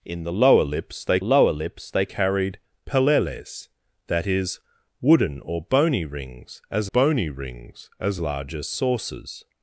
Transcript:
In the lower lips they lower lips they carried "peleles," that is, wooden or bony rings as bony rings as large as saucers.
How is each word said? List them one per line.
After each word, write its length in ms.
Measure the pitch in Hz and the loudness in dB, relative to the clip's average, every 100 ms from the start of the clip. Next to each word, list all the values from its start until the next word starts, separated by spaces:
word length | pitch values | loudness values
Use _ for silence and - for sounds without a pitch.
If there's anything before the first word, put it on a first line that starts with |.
In 200 | - 87 | -6 -6
the 100 | 85 | -4
lower 300 | 95 131 113 | 2 6 6
lips 420 | 73 76 - - | 4 -2 -4 -10
they 140 | - 92 | 0 0
lower 280 | 101 139 107 | 4 4 4
lips 400 | 78 82 - - | 2 -6 -8 -4
they 140 | 95 | -2
carried 540 | 98 - 98 98 95 98 _ _ - | -2 0 0 2 -2 -4 _ _ -2
"peleles," 800 | 131 135 147 82 60 - - - _ _ _ - | 2 4 2 0 -6 -12 -16 -18 _ _ _ -2
that 220 | 85 92 | -2 0
is, 340 | 95 92 - _ _ _ _ | 0 -2 -8 _ _ _ _
wooden 400 | 127 160 90 67 | 4 4 4 -2
or 220 | - 85 | -6 -6
bony 420 | - 131 165 117 | 0 2 2 0
rings 560 | 78 71 65 62 - - _ | -2 -8 -10 -14 -18 -20 _
as 200 | 104 | -4
bony 440 | 101 123 143 143 82 | 0 2 2 2 -2
rings 600 | 67 67 60 58 - - _ | -4 -8 -10 -16 -20 -20 _
as 220 | 101 92 | -4 -2
large 340 | 78 71 69 | -4 -4 -6
as 140 | 78 71 | -8 -8
saucers. 760 | - 131 123 - 62 - - _ _ | -4 -2 -2 -6 -12 -14 -20 _ _